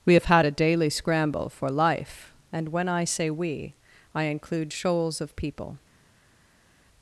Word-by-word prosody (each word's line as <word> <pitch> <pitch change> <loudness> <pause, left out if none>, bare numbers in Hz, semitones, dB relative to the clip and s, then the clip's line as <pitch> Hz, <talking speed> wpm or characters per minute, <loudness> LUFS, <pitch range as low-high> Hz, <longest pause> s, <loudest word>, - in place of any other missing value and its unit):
We 175 - +8
have 170 - +7
had 170 -3 +7
a 145 - +2
daily 160 0 +3
scramble 155 -2 0
for 135 - -5
life; 160 +4 0 0.2
and 160 -1 -5
when 175 +2 -1
I 175 -1 0
say 165 -1 0
we, 160 -1 -5 0.4
I 155 - -1
include 150 +1 -4
shoals 165 -2 -1
of 150 - -9
people. 145 -1 -9
160 Hz, 155 wpm, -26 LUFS, 150-170 Hz, 0.4 s, We